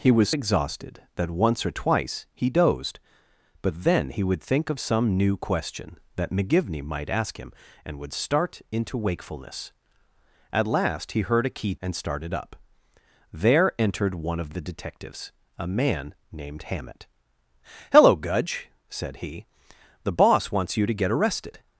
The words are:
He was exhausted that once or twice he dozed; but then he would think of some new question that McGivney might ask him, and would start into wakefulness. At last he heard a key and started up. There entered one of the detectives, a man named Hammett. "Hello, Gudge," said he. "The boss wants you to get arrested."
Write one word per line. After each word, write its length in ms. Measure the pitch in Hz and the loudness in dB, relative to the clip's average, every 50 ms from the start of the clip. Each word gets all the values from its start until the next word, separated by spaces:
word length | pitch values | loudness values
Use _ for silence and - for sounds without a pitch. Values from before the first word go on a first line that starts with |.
He 80 | - 131 | 6 6
was 220 | 120 113 107 - | 6 6 6 4
exhausted 680 | 170 147 120 104 107 82 71 69 - - - - - - - _ _ | 2 -2 0 2 2 2 2 0 -6 -10 -12 -16 -16 -20 -20 _ _
that 240 | - 87 85 85 85 | -4 -4 -2 2 2
once 260 | 107 113 117 - - | 2 2 2 0 -2
or 40 | 92 | -4
twice 560 | - - - 160 160 98 67 - - - - _ | -4 -2 0 0 0 0 0 -4 -10 -12 -14 _
he 160 | _ - - 131 | _ -2 -2 0
dozed; 520 | 120 170 175 135 76 64 131 - - - _ _ _ _ _ _ _ _ _ _ _ _ | 2 4 4 4 2 0 -4 -12 -12 -14 _ _ _ _ _ _ _ _ _ _ _ _
but 220 | - 95 78 85 | -2 -2 -2 0
then 280 | 92 165 180 139 73 65 | 0 2 2 2 0 -2
he 120 | - - | -2 -2
would 180 | 98 92 92 80 | 0 0 0 -2
think 280 | - - 131 143 160 - | 0 0 0 0 0 -2
of 100 | 147 135 | -6 -6
some 380 | - - 117 113 120 113 92 | -2 0 2 2 2 2 2
new 200 | 95 98 98 98 | 4 4 2 2
question 600 | 95 - - 95 82 - - - - - - 87 - - _ _ | 0 -2 -2 -2 -2 -2 -6 -10 -12 -12 -12 -14 -20 -20 _ _
that 160 | - 87 - | -4 -4 -2
McGivney 500 | 92 98 98 98 143 180 165 101 80 73 | 0 -2 0 2 2 0 2 0 -6 -6
might 280 | 69 76 78 73 76 - | -6 -6 -6 -6 -4 -2
ask 320 | 85 110 107 - - - | -2 -2 -2 -4 -8 -14
him, 100 | 64 - - - - - - - _ | -16 -16 -18 -20 -20 -20 -20 -16 _
and 140 | - 147 - | -12 -10 -10
would 140 | 143 143 | -10 -10
start 480 | - - - - 147 151 175 175 - - - _ | -8 -10 -4 -2 0 0 0 -2 -6 -18 -12 _
into 260 | - 113 113 - - | -4 -4 -4 -4 -6
wakefulness. 760 | 120 104 101 90 - - - 80 69 65 - - - - - _ _ _ _ _ _ _ _ _ _ _ _ _ _ _ _ | -2 -2 -2 -2 -4 -6 -12 -12 -12 -12 -14 -14 -14 -14 -16 _ _ _ _ _ _ _ _ _ _ _ _ _ _ _ _
At 220 | - 104 110 107 120 | -2 -2 0 2 0
last 360 | 175 196 117 80 78 - - | 0 0 0 -2 -4 -8 -4
he 120 | - 113 | -2 -2
heard 220 | 92 - 117 117 120 | 0 2 0 0 0
a 120 | 131 - | -2 -6
key 180 | - - 101 92 - | -4 -4 -4 -2 -2
and 120 | - 92 87 | -4 -6 -6
started 380 | - - 85 73 71 78 85 | -4 -4 -4 -4 -4 -4 -4
up. 220 | 87 71 - - - - - _ _ _ _ _ _ _ _ _ _ _ _ _ | -6 -6 -6 -10 -18 -20 -20 _ _ _ _ _ _ _ _ _ _ _ _ _
There 420 | - 78 92 113 135 160 185 190 - - | -8 2 4 6 6 6 6 4 2 2
entered 360 | 113 101 - - 104 98 90 | 0 0 2 0 0 0 0
one 240 | 87 78 82 85 82 | -2 -2 -2 -2 -2
of 160 | 82 76 76 | -4 -4 -6
the 60 | 87 | -6
detectives, 720 | 76 90 82 - - 85 _ _ - - - - - - _ _ _ _ _ - | -6 -6 -10 -8 -10 -12 _ _ -14 -14 -12 -14 -16 -16 _ _ _ _ _ -6
a 80 | 92 | -4
man 480 | 90 92 110 139 139 92 73 69 73 - _ _ _ | -2 0 0 2 2 0 -2 -4 -10 -12 _ _ _
named 300 | - 76 71 71 73 76 - - | -12 -10 -10 -10 -10 -12 -8 -6
Hammett. 320 | 95 78 64 60 - _ - _ _ _ _ _ _ _ _ _ _ _ _ - - - - - | -6 -6 -6 -10 -16 _ -20 _ _ _ _ _ _ _ _ _ _ _ _ -20 -20 -20 -8 6
"Hello, 220 | - 294 277 151 98 | 8 10 10 10 8
Gudge," 560 | 80 78 85 90 107 156 - - - - _ _ _ _ _ | 6 0 0 0 0 0 -2 -6 -10 -10 _ _ _ _ _
said 280 | - - - 71 65 | -10 -8 -8 -8 -8
he. 280 | - - 76 78 90 - _ _ _ _ _ - _ - _ _ _ | -8 -10 -10 -10 -12 -14 _ _ _ _ _ -20 _ -20 _ _ _
"The 100 | _ 101 | _ -4
boss 380 | 87 - 190 233 214 127 - - | 2 4 4 4 4 2 0 0
wants 280 | 107 98 92 - - 107 | -2 -2 -2 0 0 0
you 80 | 104 | 0
to 140 | 101 113 98 | 0 0 -2
get 100 | 95 92 | 0 0
arrested." 480 | 110 143 196 226 - - - - - - _ _ _ | 0 0 0 -2 -2 -6 -10 -14 -18 -18 _ _ _